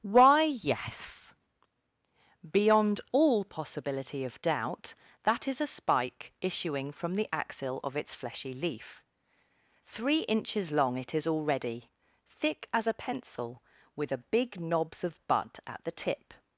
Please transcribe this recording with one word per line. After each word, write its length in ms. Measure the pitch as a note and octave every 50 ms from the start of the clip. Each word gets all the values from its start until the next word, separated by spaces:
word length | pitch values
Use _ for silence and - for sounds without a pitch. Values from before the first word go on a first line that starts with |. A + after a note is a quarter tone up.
Why, 420 | - G3 G3+ B3 B3+ C4+ C#4+ D4+ D#4+
yes! 920 | D#4 C#4 A3 - C#3+ A#2 - - - - - - - - - - - - _ _ _ _ _ _ _ _ _ _ _ _ _ _ _ _ _ _ _ _ _ - D#3
Beyond 520 | - G3+ G#3 G#3+ G#3+ G#3+ G#3+ G#3 G#3 G3+ - _
all 320 | - C4+ D#4+ D4+ B3 G#3 F#3+
possibility 800 | _ - - D3+ - - D3 - C#3+ C#3 C3+ C3 - - C#3 C3
of 160 | B2 - -
doubt 540 | - E3+ D3+ B2 A2 B2+ F3 - - - - _ - - - _ _
that 240 | G#3 A3+ A#3+ -
is 140 | C4+ C4 -
a 60 | D4+
spike 680 | C#4 - - _ - D3 B2+ B2 B2+ _ _ - - _ _
issuing 500 | - F#3+ - - - E3+ C#3+ C#3 C3+ C#3+
from 220 | D3 - - E3+ F#3
the 160 | G3+ G#3+ -
axil 480 | - D#3 - - - - C#3 C3 B2+ - -
of 120 | C3+ B2+
its 200 | D3 - - -
fleshy 360 | - - A#2+ - - - C3
leaf! 540 | C3 B2+ D#3+ E3+ B2 - - - - - _ _ _ _ _ _ _ _ _ _ _ _ _ _ _ _ _
Three 360 | - - - A3+ C#4 D4+ D#4+
inches 500 | - - A3 A3 - - - G#3+ F#3+ D#3+
long 260 | D3 D3 C#3 B2+ B2
it 180 | B2+ B2+ - -
is 120 | D#3 D3+
already, 640 | E3 D#3+ D#3 D3+ D3 C#3 C3 - A#2+ A#2 A#2+ - _ _ _ _ _ _ _ _
thick 420 | _ _ - - D#4 D4 _ - _
as 140 | - A3+ G#3+
a 60 | A3+
pencil, 680 | A3 - - - B3 C4 - - - - B2 A#2 B2+ B2 _ _ _ _ _ _ _
with 160 | - D3 -
a 60 | C3+ B2
big 420 | B2 _ - A#3 B3+ B3 - F3
knobs 420 | E3+ E3 E3+ D#3+ E3 D#3+ - -
of 240 | - F3 D#3 - _
bud 320 | - C3+ A2 - A2 - - _
at 160 | - A#2 -
the 80 | _ -
tip. 420 | - - - F#3+ C#3+ - _ _ - - _ _ _